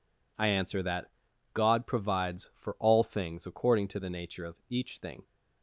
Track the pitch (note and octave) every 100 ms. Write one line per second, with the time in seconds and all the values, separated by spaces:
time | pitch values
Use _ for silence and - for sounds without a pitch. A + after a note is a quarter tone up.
0 | _ _ _ - G#2+ G2 F#2 G2 F2+ F2
1 | - _ _ _ _ - A2 A#2 A#2+ A#2+
2 | G2+ F#2+ F#2 F2 - _ - - A2 A2+
3 | A2+ G#2+ E2+ E2+ F#2+ - B2 A2 G2 G2+
4 | F#2 F2 F2 - E2+ - _ B2 B2+ -
5 | E2+ C2+ - _ _ _